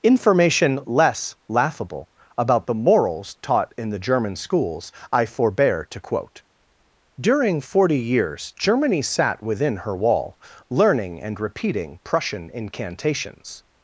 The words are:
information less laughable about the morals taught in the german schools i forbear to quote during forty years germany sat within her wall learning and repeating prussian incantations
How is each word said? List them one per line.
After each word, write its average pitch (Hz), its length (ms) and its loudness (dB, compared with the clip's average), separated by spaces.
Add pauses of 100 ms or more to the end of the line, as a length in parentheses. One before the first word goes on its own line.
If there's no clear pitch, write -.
information 175 840 4
less 127 480 2 (120)
laughable 110 600 -2 (260)
about 120 340 2
the 120 60 -2
morals 110 680 2
taught 113 360 0
in 113 120 -6
the 104 100 -6
german 110 380 0
schools 90 560 -4 (180)
i 120 140 2
forbear 110 640 0
to 101 100 -12
quote - 420 -6 (800)
during 208 400 2
forty 170 400 2
years 117 540 -2
germany 226 480 0
sat 117 420 -2
within 110 320 -2
her 95 220 -6
wall 98 420 0 (300)
learning 123 520 0
and 104 160 -6
repeating 101 680 -6
prussian 95 460 -4
incantations - 1120 -8 (200)